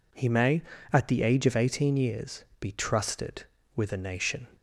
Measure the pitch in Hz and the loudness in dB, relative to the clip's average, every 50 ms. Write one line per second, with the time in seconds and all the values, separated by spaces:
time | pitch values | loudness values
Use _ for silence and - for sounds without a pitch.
0 | _ _ _ - 131 120 117 117 120 131 151 165 - - - - - - - 139 | _ _ _ -4 -2 2 4 4 4 4 4 2 -2 -8 -20 -20 -8 2 2 2
1 | - - 127 117 110 113 127 135 131 131 117 113 117 131 - - 147 143 139 135 | 2 2 0 2 4 2 2 4 4 2 2 4 0 0 0 0 0 0 2 0
2 | 131 120 107 110 - 127 - - - _ - _ - 98 - - - - - 110 | 0 -2 -2 -6 -8 -10 -12 -16 -18 _ -12 _ -8 -8 -6 -6 -4 0 0 0
3 | - - - - - - - - - _ _ _ _ _ _ - 107 98 104 98 | 0 -2 -6 -6 -8 -10 -10 -14 -18 _ _ _ _ _ _ -4 -2 -2 -2 -6
4 | 95 95 92 92 - - - 123 123 - - _ | -4 -6 -6 -4 -4 -4 -4 -6 -12 -16 -20 _